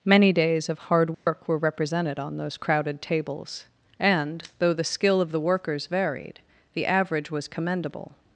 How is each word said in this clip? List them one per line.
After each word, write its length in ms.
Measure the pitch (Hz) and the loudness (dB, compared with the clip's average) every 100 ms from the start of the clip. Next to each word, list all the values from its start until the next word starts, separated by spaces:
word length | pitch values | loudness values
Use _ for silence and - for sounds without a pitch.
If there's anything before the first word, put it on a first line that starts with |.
Many 300 | 190 202 196 | 6 6 8
days 340 | 170 160 160 156 | 6 2 0 -2
of 120 | 156 | -8
hard 320 | - 170 165 | 2 4 4
work 360 | 160 - 156 - | 0 -2 -2 -2
were 120 | 156 | 0
represented 580 | 156 - 151 165 165 143 | 0 -2 -2 0 -2 -4
on 200 | 143 151 | -8 -6
those 200 | 151 - | -8 -6
crowded 440 | - 151 147 147 | 0 0 0 -6
tables, 640 | - 165 151 143 - - - _ _ _ | -2 -2 -2 -8 -10 -14 -16 _ _ _
and, 440 | 196 175 147 165 - _ | 2 2 0 -6 -14 _
though 160 | 175 | 0
the 100 | 165 | 0
skill 380 | 160 - 196 190 | -4 0 2 2
of 100 | 170 | 2
the 80 | 160 | -2
workers 460 | 156 185 - 147 | 0 -2 -2 -6
varied, 540 | - 180 185 131 - - _ _ _ | -4 -2 -2 -4 -12 -18 _ _ _
the 140 | 170 - | -4 0
average 420 | 190 185 156 151 | 0 0 -4 -4
was 180 | 151 - | -8 -6
commendable. 680 | - 165 180 147 - - - _ | -6 -4 -4 -6 -10 -16 -20 _